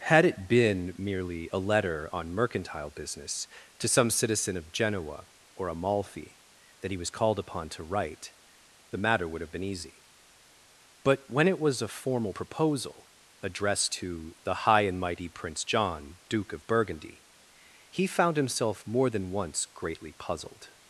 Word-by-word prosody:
Had 160 +1 +9
it 100 - +1
been 100 -6 +4
merely 90 -3 -4
a - - 0
letter 95 -6 +1
on 85 -2 -6
mercantile 110 -3 -2
business - - -5 0.3
to - - 0
some 125 -4 +7
citizen 110 -4 +3
of 85 -1 -10
Genoa 100 -6 -2 0.3
or - - -4
Amalfi 100 +4 -3 0.4
that 95 - -5
he - - -3
was 85 0 -4
called 110 -2 +2
upon 90 -5 -7
to 80 - -9
write, 100 +5 -4 0.6
the - - -4
matter 110 -3 +3
would 80 +1 -7
have 80 - -9
been 90 - -6
easy; 95 -4 -8 1.0
but 135 0 +3
when 155 +9 +5
it 190 -3 +3
was 145 -5 +2
a - - -2
formal 125 -4 -2
proposal, 150 -7 -2 0.3
addressed 100 +1 +1
to 85 -3 -7
"The - - -1
High 110 -1 +9
and 90 -3 0
Mighty 90 -1 -4
Prince - - -5
John, 85 -6 0
Duke 110 -4 -2
of - - -11
Burgundy," 110 -9 0 0.7
he 185 - +1
found 175 -3 +3
himself 120 -7 0
more 125 +5 +3
than 100 -6 -3
once 95 -7 -1
greatly 80 -1 -8
puzzled. - - -9
100 Hz, 160 wpm, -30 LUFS, 90-115 Hz, 1.0 s, Had